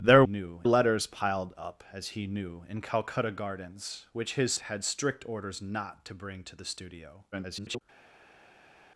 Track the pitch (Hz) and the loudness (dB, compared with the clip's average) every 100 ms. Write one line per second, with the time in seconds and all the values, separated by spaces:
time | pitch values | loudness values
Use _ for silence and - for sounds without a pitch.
0 | 107 135 127 101 90 85 117 120 117 107 | 12 10 10 4 -6 0 4 6 6 4
1 | - - 101 98 92 85 85 - - 98 | 0 -2 0 0 -4 -8 -12 -12 -16 -12
2 | - 107 98 101 90 85 85 107 - 113 | -8 -6 -4 -4 -6 -10 -8 -8 -2 -2
3 | - - 113 101 101 95 90 98 - - | 0 -2 -2 -2 -6 -6 -10 -12 -12 -12
4 | - 117 113 - 123 - - 104 - - | -8 -6 -4 2 2 0 -2 -4 -4 -2
5 | 139 - - 110 98 92 98 107 98 - | -2 -2 -8 -6 -6 -8 -6 -6 -6 -12
6 | - 92 98 95 90 87 92 - 90 85 | -16 -12 -10 -12 -14 -12 -12 -10 -12 -14
7 | 78 76 _ 98 92 92 101 120 _ - | -16 -20 _ -8 -8 -8 -8 -8 _ -20
8 | - - - - - - - - - | -20 -20 -20 -20 -20 -20 -20 -20 -20